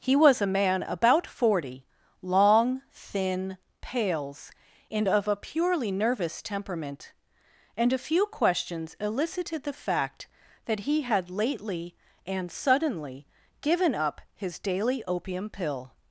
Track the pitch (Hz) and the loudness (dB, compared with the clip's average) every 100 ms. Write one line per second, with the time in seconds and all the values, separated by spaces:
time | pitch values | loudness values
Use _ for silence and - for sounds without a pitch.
0 | - 277 302 - 196 190 196 185 - 165 | 4 6 6 6 2 2 2 0 -2 2
1 | 233 311 - - 233 196 139 127 _ _ | 4 4 0 0 2 2 -2 -12 _ _
2 | _ _ 180 185 202 214 247 262 _ - | _ _ 0 4 6 6 4 -2 _ -20
3 | - 196 190 185 190 185 _ _ - 254 | -6 -2 -2 -2 -4 -10 _ _ -6 -2
4 | 208 160 143 139 - - _ _ _ 214 | 0 -2 -4 -10 -18 -20 _ _ _ 0
5 | 214 196 208 202 - 320 349 349 220 190 | 2 2 2 -2 -2 -2 0 0 0 0
6 | 220 240 170 - - 202 202 170 147 139 | 0 0 -2 -4 -6 -6 -4 -6 -6 -8
7 | - _ _ _ _ _ _ - 240 254 | -14 _ _ _ _ _ _ -2 0 0
8 | - 330 403 - 214 175 - 165 160 - | 0 0 0 2 2 2 -4 -6 -6 -6
9 | 208 226 330 - 349 311 285 269 - 165 | -4 -2 -2 -4 -6 -6 -6 -6 -2 0
10 | 135 _ - _ _ _ - 208 214 302 | -2 _ -20 _ _ _ -4 -4 0 -2
11 | 240 208 175 185 233 254 214 170 170 _ | 2 -2 -2 -2 -2 -2 -6 -6 -6 _
12 | _ _ - 190 180 - 277 262 311 180 | _ _ -6 -6 -6 -4 2 2 2 -2
13 | 147 131 - _ _ _ 285 339 359 180 | -8 -10 -16 _ _ _ 0 2 2 2
14 | 151 - - _ 185 - 196 185 233 269 | -2 -2 -20 _ -8 -6 -4 0 0 -2
15 | - 180 - 180 208 - 165 135 127 _ | -2 -4 -4 -6 -8 -6 -6 -6 -10 _
16 | _ | _